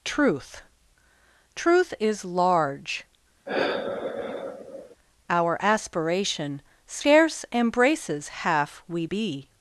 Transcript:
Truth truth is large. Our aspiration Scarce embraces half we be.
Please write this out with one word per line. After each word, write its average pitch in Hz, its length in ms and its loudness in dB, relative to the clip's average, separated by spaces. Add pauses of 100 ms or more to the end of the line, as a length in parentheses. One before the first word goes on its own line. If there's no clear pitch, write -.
Truth - 600 -2 (920)
truth 359 440 4
is 214 260 -2
large. 175 800 0 (2250)
Our 170 320 2
aspiration 175 1000 -2 (240)
Scarce 302 680 4
embraces 240 760 0
half 156 580 -2
we 170 180 -2
be. 170 460 -4 (120)